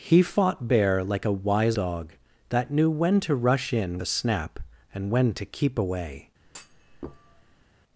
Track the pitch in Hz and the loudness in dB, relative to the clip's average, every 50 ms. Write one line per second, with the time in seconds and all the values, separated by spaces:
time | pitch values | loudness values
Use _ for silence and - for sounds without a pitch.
0 | - - 165 180 175 - - 202 190 185 - - 123 113 127 110 101 98 95 95 | 2 6 6 6 6 4 0 0 0 0 -2 -4 -2 2 2 4 4 4 2 0
1 | 92 98 104 98 - 110 101 98 98 101 101 107 110 113 113 110 92 87 87 85 | 0 -2 -2 -2 0 -2 -2 0 0 0 2 2 2 2 0 0 -2 -2 -4 -6
2 | 82 80 - _ _ _ _ _ _ _ - 120 123 - 143 147 160 160 156 151 | -8 -12 -16 _ _ _ _ _ _ _ -2 -2 -2 0 0 2 2 2 2 0
3 | 165 175 202 202 - - 147 123 117 123 131 131 - - 123 113 101 87 87 90 | 0 2 2 2 2 0 -2 2 2 2 2 2 0 -2 -2 -2 0 -2 -4 -6
4 | 90 - - - - 117 107 87 78 - _ - - - - - _ _ - 101 | -6 -6 -6 -2 -2 0 -2 -2 -4 -6 _ -12 -14 -14 -16 -20 _ _ -8 -6
5 | 98 98 110 127 127 117 101 - 101 - - - 147 135 127 117 101 90 92 90 | -4 -2 0 2 2 2 0 -4 -10 -10 -4 -2 -2 -2 0 -2 -2 -2 -2 -4
6 | 87 76 69 67 - _ _ _ _ - _ - - _ - - _ - - - | -6 -8 -10 -14 -16 _ _ _ _ -20 _ -20 -20 _ -20 -20 _ -20 -16 -16
7 | - 71 - - _ _ - - _ _ _ _ _ _ _ _ _ _ _ | -16 -16 -16 -20 _ _ -20 -20 _ _ _ _ _ _ _ _ _ _ _